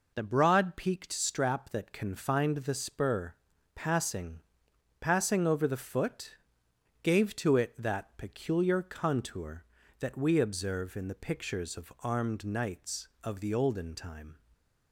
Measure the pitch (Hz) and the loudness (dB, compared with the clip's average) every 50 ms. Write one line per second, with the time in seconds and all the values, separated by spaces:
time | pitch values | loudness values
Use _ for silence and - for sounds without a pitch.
0 | _ _ _ 123 110 101 120 135 151 170 180 196 190 180 - - - 185 185 - | _ _ _ -6 -4 0 4 6 6 8 8 6 4 2 -4 -4 -2 -2 -2 -2
1 | - _ - - - - - - 135 127 131 139 - - - 107 95 - - - | -4 _ -4 -2 -2 -2 0 2 2 2 2 0 -4 -6 -6 -6 -6 -6 -8 -6
2 | 110 101 92 - - - 135 139 143 151 151 147 131 139 135 131 - - _ - | -4 -4 -4 -4 -2 0 2 4 4 2 0 0 -2 -4 -4 -4 -6 -8 _ 0
3 | 143 135 117 98 87 85 - _ _ _ _ _ _ _ _ - - 160 165 165 | 2 2 2 0 -2 -6 -12 _ _ _ _ _ _ _ _ -6 -2 0 2 2
4 | - - - 95 87 82 82 82 _ _ _ _ _ _ _ _ _ _ _ _ | 0 -2 -4 -6 -6 -8 -10 -14 _ _ _ _ _ _ _ _ _ _ _ _
5 | - 156 175 185 185 - 214 190 175 165 156 147 156 139 131 127 - - - 123 | 2 2 2 2 4 2 2 4 4 4 4 4 2 0 0 -4 -8 -4 -2 0
6 | 160 254 - - - - - _ _ _ _ _ _ _ _ _ _ _ _ _ | 0 0 -4 -10 -18 -18 -18 _ _ _ _ _ _ _ _ _ _ _ _ _
7 | - 165 165 196 220 202 - - - 160 135 127 117 - _ - 113 113 101 98 | 0 4 4 4 4 2 -2 0 4 4 6 6 4 2 _ -6 -2 -2 -2 -2
8 | - _ _ - - 98 _ - - - 160 170 180 180 185 185 180 _ - - | -4 _ _ -12 -12 -12 _ -10 -4 0 0 2 2 2 2 0 -2 _ -8 -2
9 | - 160 143 123 - - - 95 82 78 78 85 _ _ _ _ _ _ _ _ | 0 2 2 2 -2 -4 -10 -10 -10 -8 -12 -14 _ _ _ _ _ _ _ _
10 | - 120 - 131 135 156 170 156 123 107 98 90 95 98 95 92 92 92 - 104 | -6 -6 -4 0 2 4 4 4 4 2 0 -4 -2 -2 -2 -2 -4 -6 -6 -6
11 | 92 95 95 _ - - - - - - - 92 85 80 - 87 82 - - - | -6 -6 -8 _ -6 -6 -6 -6 -4 -4 -4 -4 -4 -6 -8 -12 -12 -16 -16 -8
12 | - 120 117 120 117 117 110 101 - 104 101 113 120 104 90 - _ - - - | -4 -2 0 0 0 -2 -2 -4 -4 -4 -2 -2 -2 -2 -4 -8 _ -10 -8 -8
13 | - - _ _ - 113 104 95 104 104 104 117 135 135 113 98 82 82 82 - | -10 -14 _ _ -8 -8 -6 -4 -2 -2 0 2 2 0 0 -2 -6 -8 -10 -10
14 | - 87 78 78 76 78 78 _ _ _ _ _ _ _ _ _ _ _ | -12 -12 -12 -12 -16 -18 -18 _ _ _ _ _ _ _ _ _ _ _